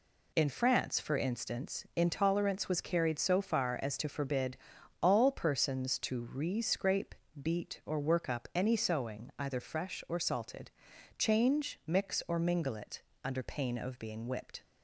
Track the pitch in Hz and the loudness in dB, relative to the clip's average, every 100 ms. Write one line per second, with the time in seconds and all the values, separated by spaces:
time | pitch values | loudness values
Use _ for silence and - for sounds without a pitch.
0 | _ _ _ - 151 - 240 214 - - | _ _ _ 2 2 2 2 2 0 -6
1 | - 147 131 120 - 120 - - - - | -2 0 0 -2 -4 -6 -6 -10 -6 0
2 | 175 - 196 202 202 196 - 180 - 175 | 0 4 2 4 2 -2 -2 -4 0 2
3 | 165 151 - 185 - 147 127 123 143 - | 2 0 2 0 2 0 0 0 -2 -2
4 | 147 - 139 139 131 - - - - _ | -6 -4 -2 0 -2 -6 -20 -20 -20 _
5 | 175 202 269 - 160 139 - 131 131 - | 4 6 4 4 0 2 0 -2 -2 -4
6 | - 123 120 123 165 208 226 - 196 196 | -2 -4 -4 -2 0 0 -2 0 2 2
7 | - - _ 147 147 170 - - - 151 | -2 -14 _ -6 -2 -2 -2 -10 -4 -2
8 | 147 170 - 120 - 175 208 226 - 160 | 2 2 2 -4 -2 0 2 2 2 0
9 | 117 104 113 - 139 127 - 156 180 - | -2 -6 -12 -6 -2 -2 -2 -4 -4 -8
10 | - 170 - 131 110 - 131 _ - - | -4 -2 0 -2 -4 -10 -12 _ -20 -20
11 | - - - 214 247 294 - - - 180 | -20 -2 2 4 4 2 -2 -8 0 0
12 | - - - 170 170 175 139 107 - - | 0 -6 -2 0 2 2 0 -4 -10 -14
13 | _ _ 135 127 - - 131 120 131 123 | _ _ -4 -4 -4 -2 -2 -2 -4 -6
14 | 110 107 117 127 - - _ _ | -8 -6 -4 -4 -6 -16 _ _